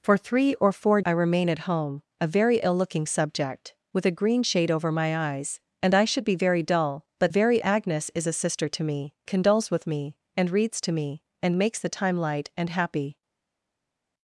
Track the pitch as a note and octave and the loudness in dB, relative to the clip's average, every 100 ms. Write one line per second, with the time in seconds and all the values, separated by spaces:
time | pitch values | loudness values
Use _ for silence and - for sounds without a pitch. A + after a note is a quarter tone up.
0 | - G3+ - B3 C#4 - G3+ - G#3+ G#3 | 4 2 2 0 2 2 0 2 2 2
1 | F3+ E3+ E3+ F3 F3 D#3+ - E3 D3 C#3+ | 2 2 2 2 0 -2 -2 -2 -2 -8
2 | _ _ D#3+ G3 A3+ A#3+ F3+ F3+ F#3 D#3+ | _ _ -2 2 2 2 2 0 0 -2
3 | D#3 - D#3 - C#3 B2+ - _ _ F#3+ | -2 -2 -2 -2 -6 -6 -18 _ _ -2
4 | F#3+ E3+ G#3 B3 A#3 F3+ E3+ D#3+ E3 D#3+ | -2 0 0 0 0 0 2 0 0 -2
5 | D#3+ D#3+ D#3 C#3 C#3+ - _ _ F#3+ F#3+ | -2 -2 -4 -6 -8 -12 _ _ 2 4
6 | A3 - A3 F3 F#3 F3 D#3 F3 D3+ C#3 | 4 0 -2 0 2 0 2 0 0 -4
7 | _ _ F3 F#3 A3+ A#3 - G#3+ F#3 D3+ | _ _ 0 2 2 2 2 0 0 -4
8 | - E3+ E3 D#3+ F3 - D3 - D#3 C#3+ | -4 -4 -4 -2 -4 -2 -4 -2 -4 -4
9 | C#3+ _ - F#3+ F#3 G#3+ - E3+ - D3+ | -8 _ -4 2 4 2 0 -4 -2 -4
10 | C#3+ - _ - F3+ F#3+ A3+ - - E3 | -6 -12 _ -2 0 0 -2 -2 -4 -2
11 | C#3+ C#3+ _ _ F3+ F3 G#3+ - E3+ - | -4 -8 _ _ 0 2 0 -2 -8 -2
12 | F#3+ F3+ D#3 D3 C#3+ - E3+ F3 E3+ D3+ | -2 0 -2 -4 -6 -6 -4 -2 -2 -2
13 | C#3+ - _ _ _ _ _ _ _ _ | -6 -10 _ _ _ _ _ _ _ _
14 | _ _ | _ _